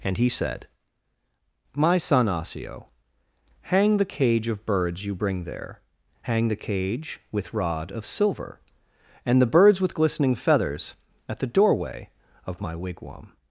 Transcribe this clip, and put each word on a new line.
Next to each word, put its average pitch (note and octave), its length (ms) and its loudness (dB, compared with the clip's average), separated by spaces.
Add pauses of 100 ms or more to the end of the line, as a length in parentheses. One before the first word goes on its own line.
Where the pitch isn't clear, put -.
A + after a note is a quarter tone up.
And F#2+ 140 -2
he A#2+ 120 2
said: C#2 380 -4 (1040)
'My E3 240 2
son, C3 300 4
Osseo, D#2+ 600 -6 (720)
Hang G#3 360 2
the G3 80 2
cage A#2 420 0
of A2 180 -4
birds F#2 400 0
you G2+ 80 -2
bring F#2+ 300 -2
there, G1+ 380 -10 (420)
Hang A2+ 240 0
the A2 80 0
cage G2+ 640 -4 (120)
with G#2 220 -4
rod E2+ 380 -2
of G#2+ 140 -8
silver, - 540 -2 (680)
And B2+ 160 4
the B2+ 40 8
birds F3+ 340 6
with F#3 140 -2
glistening C#3+ 420 2
feathers, F#2+ 600 0 (340)
At A2+ 100 -6
the B2+ 80 -2
doorway G2 600 0 (360)
of F2+ 140 -6
my E2 160 -6
wigwam. F2 580 -10 (160)